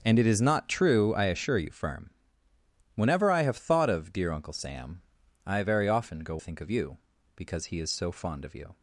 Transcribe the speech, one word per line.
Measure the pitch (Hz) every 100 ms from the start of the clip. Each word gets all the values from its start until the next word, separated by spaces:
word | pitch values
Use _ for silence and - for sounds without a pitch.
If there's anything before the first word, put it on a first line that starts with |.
"And | 113 113
it | 113
is | 104
not | 127 156 -
true, | - 185 113 104
I | 107
assure | 98 87 - 117
you, | 76
Firm. | - 80 67 - _ _ _ _ _ _ _ _
Whenever | - 113 180 202
I | 175
have | 143 117
thought | - 165 147
of | 85 85
dear | 95 87
Uncle | 78 76
Sam, | - 69 67 64 87 _ _ _ _
I | - 101
very | 101 107 101
often | 110 - 80
go | 80 80
think | - 78
of | 80
you, | 113 69 - _ _ _ -
because | 90 87 -
he | 85
is | 80
so | - 87
fond | - 87 73 80
of |
you." | - - -